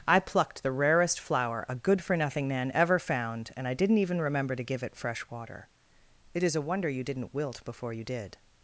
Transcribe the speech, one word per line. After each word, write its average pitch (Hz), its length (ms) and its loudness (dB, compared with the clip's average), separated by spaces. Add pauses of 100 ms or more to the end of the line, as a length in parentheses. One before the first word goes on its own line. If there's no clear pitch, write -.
I 175 120 8
plucked - 440 0
the 135 80 0
rarest 156 480 4
flower 120 500 -2
a 127 60 -4
good 185 280 2
for 180 140 0
nothing 143 300 0
man 131 260 -2
ever 170 260 4
found 113 560 -4
and 131 120 -6
I 127 60 0
didn't 202 260 4
even 180 220 0
remember 139 340 0
to 127 80 -6
give 123 200 -2
it 120 120 -8
fresh - 340 -6
water. - 380 -12 (680)
It 175 100 2
is 165 120 2
a 156 60 2
wonder 170 280 -2
you 131 140 -2
didn't 131 300 -4
wilt 135 320 -4
before 120 280 -6
you 113 100 -8
did. 110 360 -8 (260)